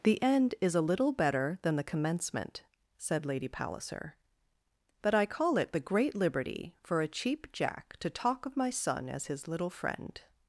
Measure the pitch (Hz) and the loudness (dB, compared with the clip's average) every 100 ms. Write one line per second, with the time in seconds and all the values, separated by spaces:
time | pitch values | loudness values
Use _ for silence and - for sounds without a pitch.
0 | 220 214 262 269 254 - 185 170 160 185 | 6 6 4 6 4 2 2 4 2 4
1 | 269 269 151 139 135 185 165 151 147 156 | 2 4 2 2 0 0 0 0 0 0
2 | 156 170 - 117 - - _ _ _ _ | 0 -2 -2 -4 -6 -12 _ _ _ _
3 | - 156 143 135 127 - - - - - | -2 -2 0 -4 -4 -4 -6 -6 -8 -8
4 | 151 - _ _ _ _ _ _ _ _ | -10 -14 _ _ _ _ _ _ _ _
5 | 208 214 208 - 330 240 - 165 - 196 | 2 2 2 2 2 4 2 -2 0 2
6 | 285 202 175 135 - - - _ - 165 | 2 2 0 0 -4 -6 -10 _ -2 -2
7 | 156 - 247 302 - - 147 - - - | -2 -2 -2 -4 -6 -4 -2 -4 -16 -6
8 | - - 247 262 277 262 254 254 - 131 | -6 0 -2 0 -4 -2 -2 -2 -2 -2
9 | 127 135 - 143 - 165 180 - - - | -4 -6 -6 -6 -4 -4 -4 -4 -6 -4
10 | - - - _ | -10 -14 -20 _